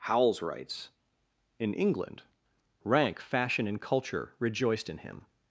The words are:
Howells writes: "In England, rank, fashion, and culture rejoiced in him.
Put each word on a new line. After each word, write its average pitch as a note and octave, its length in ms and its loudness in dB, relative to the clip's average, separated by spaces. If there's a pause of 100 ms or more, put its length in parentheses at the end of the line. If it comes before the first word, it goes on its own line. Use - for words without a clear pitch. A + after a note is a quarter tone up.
Howells A#2 360 4
writes: - 480 -8 (680)
"In G#2+ 160 0
England, - 480 0 (600)
rank, B2 360 2
fashion, B2 480 0
and G#2 120 -2
culture A2+ 600 -2
rejoiced A2+ 500 0
in D#2+ 80 -8
him. - 280 -14 (240)